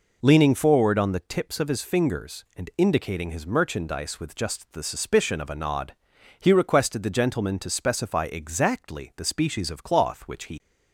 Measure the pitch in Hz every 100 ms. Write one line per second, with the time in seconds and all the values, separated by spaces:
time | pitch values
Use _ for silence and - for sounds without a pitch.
0 | _ _ 123 160 143 123 156 147 107 104
1 | 101 92 _ - - - 147 131 - 180
2 | 160 78 - - _ - 87 - 196 143
3 | - 92 85 80 78 127 170 104 80 71
4 | 76 - 80 - 110 - - 78 - -
5 | - 214 - 82 71 73 76 71 67 _
6 | _ _ - _ - 190 - 147 - 113
7 | 101 107 123 120 98 98 90 - 127 -
8 | 113 82 80 82 76 85 170 254 - 76
9 | 67 - 87 - 156 - 82 78 - 170
10 | 71 - - 65 - 80 _ _ _